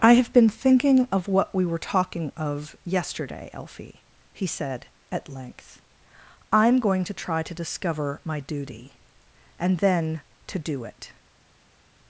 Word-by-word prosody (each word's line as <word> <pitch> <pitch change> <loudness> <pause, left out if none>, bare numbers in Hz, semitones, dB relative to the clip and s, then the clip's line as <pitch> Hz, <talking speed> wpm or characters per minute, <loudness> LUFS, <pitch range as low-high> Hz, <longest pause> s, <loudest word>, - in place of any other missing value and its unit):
"I 230 +1 +11
have 245 0 +4
been 235 -3 +8
thinking 260 +2 +5
of 195 -1 0
what 195 0 +1
we 185 -1 +2
were 170 -2 -1
talking 170 -3 -2
of 150 -1 -5
yesterday, 180 0 -4
Elfie," - - -14 0.3
he 190 - -4
said 135 -6 -5 0.2
at - - -5
length. 130 -2 -14 0.7
"I 215 +1 +6
am 245 +2 +6
going 190 -6 +1
to 195 - -6
try 160 -4 -3
to 170 - -10
discover 160 -3 -4
my 155 -2 -4
duty, 140 -3 -9 0.6
and 180 0 +1
then 165 -5 +1 0.2
to 185 - -5
do 145 -6 -5
it." - - -14
170 Hz, 150 wpm, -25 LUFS, 150-195 Hz, 0.7 s, I